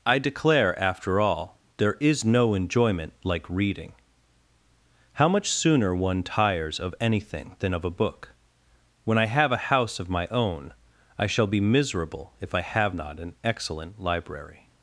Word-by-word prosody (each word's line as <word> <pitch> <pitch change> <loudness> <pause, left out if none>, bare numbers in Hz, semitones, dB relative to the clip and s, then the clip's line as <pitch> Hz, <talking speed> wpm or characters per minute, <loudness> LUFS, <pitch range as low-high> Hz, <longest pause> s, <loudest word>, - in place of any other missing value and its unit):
I 120 +2 +5
declare, 145 +2 +3
after 95 +1 0
all, 105 -1 -1 0.2
there 105 0 +2
is 150 -4 +3
no 115 -1 +4
enjoyment 90 -3 0
like 85 -4 -3
reading! 95 +2 -3 1.2
How 145 +2 +5
much 200 +4 +1
sooner 125 - +3
one 95 0 -1
tires 90 -5 0
of 90 0 -6
anything 110 -3 -3
than 95 -2 -2
of 85 +1 -4
a 90 - -2
book! 85 - -4 0.7
When 110 0 +2
I 110 - +5
have 145 +5 +3
a 120 - +2
house 125 -3 +1
of 95 -2 -9
my 85 -1 -1
own, 105 - -3 0.5
I 105 - +1
shall 105 +2 +2
be 105 0 0
miserable 105 - 0
if - - -7
I - - +2
have 105 -4 0
not 75 -3 -9
an 85 +1 -12
excellent 90 -5 -5
library." 85 -3 -6
100 Hz, 160 wpm, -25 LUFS, 90-115 Hz, 1.2 s, I